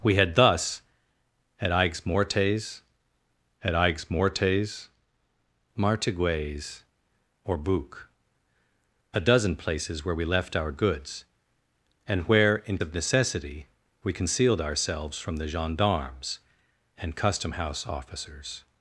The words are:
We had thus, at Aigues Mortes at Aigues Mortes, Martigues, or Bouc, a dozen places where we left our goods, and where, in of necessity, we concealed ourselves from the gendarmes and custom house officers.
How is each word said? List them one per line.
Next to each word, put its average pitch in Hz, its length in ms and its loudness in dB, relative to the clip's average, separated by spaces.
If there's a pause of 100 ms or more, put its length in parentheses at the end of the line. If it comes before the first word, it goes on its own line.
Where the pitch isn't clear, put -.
We 104 120 6
had 92 200 4
thus, 117 460 4 (760)
at 92 120 0
Aigues 90 340 2
Mortes 101 760 0 (800)
at 90 120 0
Aigues 85 360 2
Mortes, 95 800 0 (880)
Martigues, 87 1040 -2 (640)
or 90 120 -2
Bouc, 82 520 -4 (1040)
a 104 80 0
dozen 107 340 4
places 78 500 -4
where 87 100 -2
we 82 100 -2
left 90 320 0
our 78 160 -2
goods, 85 520 -2 (840)
and 92 200 -2
where, 107 300 6
in 98 220 -4
of 80 140 -2
necessity, 82 760 -2 (340)
we 92 120 -2
concealed 98 480 2
ourselves 76 580 -4
from 80 200 -6
the 78 100 -4
gendarmes 80 920 -2 (580)
and 80 200 -8
custom 92 360 0
house 80 360 -6
officers. - 760 -10 (180)